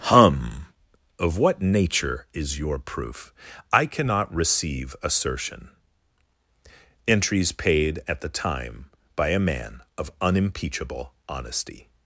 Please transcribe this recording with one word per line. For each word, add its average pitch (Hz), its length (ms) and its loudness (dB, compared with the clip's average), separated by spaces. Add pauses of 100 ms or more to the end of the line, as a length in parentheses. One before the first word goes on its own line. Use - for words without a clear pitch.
"Hum! 71 600 6 (540)
of 85 180 0
what 147 240 2
nature 92 720 0
is 71 240 -6
your 73 220 -4
proof? - 540 -10 (380)
I 139 140 4
cannot 113 480 -2
receive 71 720 0
assertion." - 680 -2 (1400)
"Entries 101 440 2
paid 78 560 0
at - 140 -6
the 80 80 -8
time 64 600 -6 (260)
by 73 140 0
a 92 100 2
man 62 440 -2 (160)
of - 200 -8
unimpeachable 90 960 -2 (160)
honesty." 62 640 -10 (140)